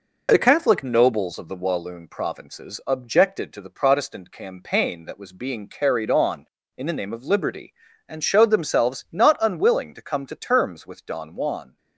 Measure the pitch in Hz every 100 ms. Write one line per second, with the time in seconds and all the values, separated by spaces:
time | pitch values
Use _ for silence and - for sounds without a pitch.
0 | _ _ - 156 233 311 269 190 131 117
1 | 127 110 92 82 82 92 92 90 85 87
2 | 82 - 90 - 73 - 71 104 - 135
3 | 123 156 190 - 92 - 92 _ 135 139
4 | - 104 90 - 98 92 92 214 156 85
5 | 82 85 95 92 131 117 101 - 143 120
6 | 107 147 117 80 67 _ _ - 143 147
7 | 98 113 135 196 151 85 58 _ _ _
8 | _ 156 - 202 226 208 151 135 120 135
9 | - 170 254 294 220 170 208 185 80 73
10 | - 143 135 160 - 247 127 82 - 90
11 | - 80 78 92 147 98 67 _ _